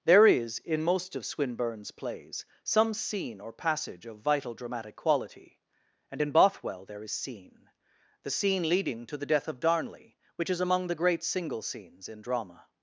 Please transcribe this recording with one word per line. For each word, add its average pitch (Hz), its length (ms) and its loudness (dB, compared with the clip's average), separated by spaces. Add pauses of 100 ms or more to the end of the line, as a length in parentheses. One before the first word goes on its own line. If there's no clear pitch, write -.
There 196 220 10
is, 123 320 4
in 160 260 -2
most 180 320 0
of 123 120 -4
Swinburne's 117 640 -2
plays, 95 540 -8 (180)
some 220 300 2
scene 151 460 -6
or 110 140 -10
passage 120 540 -4
of 113 100 -12
vital 127 380 0
dramatic 117 400 -8
quality, - 640 -2 (500)
and 139 140 -4
in 147 100 0
Bothwell 127 540 4
there 104 180 -10
is 107 100 -10
scene, - 580 -12 (520)
the - 80 -6
scene 190 380 0
leading 151 380 0
to 151 100 -8
the 139 100 -6
death 151 220 2
of 131 100 -8
Darnley, 151 580 -2 (200)
which 170 140 -2
is 175 100 0
among 185 260 2
the 170 80 -2
great 170 300 0
single 147 380 -4
scenes 92 440 -12
in 107 140 -12
drama. 107 480 -6 (140)